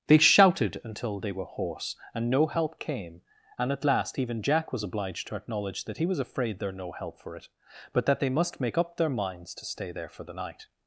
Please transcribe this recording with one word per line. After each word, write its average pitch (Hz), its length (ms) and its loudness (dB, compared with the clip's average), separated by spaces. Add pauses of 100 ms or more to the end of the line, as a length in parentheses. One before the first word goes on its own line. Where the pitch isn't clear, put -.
They 156 100 10
shouted 175 640 6
until 107 360 -4
they 101 120 -2
were 92 140 -2
hoarse, - 500 -6 (180)
and 117 160 0
no 139 180 4
help 160 320 -2
came, 87 420 -6 (380)
and 127 140 0
at 135 120 -4
last 123 320 2
even 120 240 0
Jack 156 300 0
was 110 120 -2
obliged 98 440 -4
to - 80 -6
acknowledge 104 500 -4
that 107 120 -6
he 160 80 0
was 180 140 0
afraid 117 400 -2
there 98 120 -2
no 92 220 -8
help 87 260 -8
for 85 160 -10
it, - 140 -14 (440)
but 123 120 2
that 139 160 2
they 135 80 2
must 143 320 0
make 120 160 0
up 170 200 0
their 160 120 2
minds 92 460 -4
to - 100 -14
stay - 260 -6
there 85 180 -6
for - 140 -14
the 87 100 -10
night. 87 360 -8 (180)